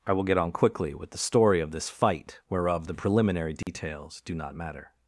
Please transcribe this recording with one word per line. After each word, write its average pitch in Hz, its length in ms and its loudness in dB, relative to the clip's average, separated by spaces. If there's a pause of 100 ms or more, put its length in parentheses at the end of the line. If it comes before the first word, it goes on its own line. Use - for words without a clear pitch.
I 101 80 2
will 98 100 2
get 95 160 4
on 85 120 0
quickly - 440 0
with - 160 -12
the - 80 -10
story 107 400 6
of 78 100 -2
this 80 200 -8
fight - 500 -2 (100)
whereof 87 400 0
the 85 60 -8
preliminary 95 600 0
details 78 720 -10
do 90 100 -10
not 73 220 -8
matter. 76 360 -12 (160)